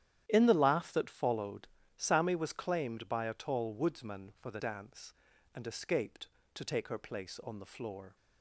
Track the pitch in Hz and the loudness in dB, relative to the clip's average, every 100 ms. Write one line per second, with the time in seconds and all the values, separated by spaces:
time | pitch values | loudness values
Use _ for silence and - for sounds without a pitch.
0 | _ _ - 208 233 180 139 160 - 165 | _ _ 4 6 8 8 8 6 2 -2
1 | - - 131 113 101 101 - - _ _ | -2 0 0 2 -2 -6 -14 -20 _ _
2 | - 160 175 175 156 - - 175 131 113 | 2 2 4 0 -2 -4 -2 -2 -2 -6
3 | 113 117 113 113 - 127 113 107 165 - | -4 -2 -2 -4 -2 0 0 0 -2 -2
4 | 110 98 98 - 127 104 113 101 107 - | -10 -10 -12 -12 -10 -6 -4 -6 -12 -18
5 | - _ _ _ _ - 117 - - 165 | -20 _ _ _ _ -10 -8 -10 0 0
6 | 104 - - _ _ - - 127 - 117 | 0 -10 -20 _ _ -12 -2 -2 -2 -8
7 | - 110 92 - 127 107 95 - 113 98 | -6 -8 -8 -10 -10 -10 -12 -8 -8 -8
8 | 95 _ _ _ | -14 _ _ _